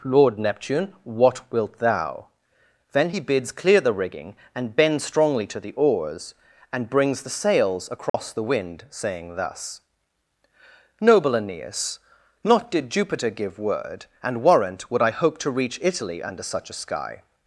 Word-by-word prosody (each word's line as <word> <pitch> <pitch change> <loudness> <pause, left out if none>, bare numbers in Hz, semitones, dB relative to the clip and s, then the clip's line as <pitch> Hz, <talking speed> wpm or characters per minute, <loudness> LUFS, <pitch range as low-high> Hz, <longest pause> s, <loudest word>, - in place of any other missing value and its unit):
lord 130 -4 +5
Neptune, 120 - -2
what 125 +2 +3
wilt 110 -3 -2
thou?' 115 -3 0 0.7
Then 150 +5 +3
he 195 +2 -4
bids 135 -5 -1
clear 195 +3 +6
the - - +2
rigging 95 -2 -7 0.2
and 120 -3 -6
bend 155 -2 +4
strongly 150 -9 +2
to - - -8
the - - -12
oars, - - 0 0.4
and 120 -4 -4
brings 140 0 +2
the 130 - -11
sails 95 - +1
across - - -5
the 110 - -5
wind, 85 -7 -3
saying 85 -1 -7
thus: - - -7 1.2
'Noble 200 - +7
Aeneas, 100 -5 -4 0.5
not 235 +2 +4
did 130 - -2
Jupiter 165 - -1
give 100 -2 -7
word 105 0 -5 0.2
and 125 0 -4
warrant 120 - +4
would 120 0 +1
I 115 - +6
hope 160 +7 0
to 145 - -1
reach 125 -2 -2
Italy 175 - -2
under - - -9
such - - -6
a - - -10
sky. - - -7
125 Hz, 155 wpm, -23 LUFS, 105-155 Hz, 1.2 s, Noble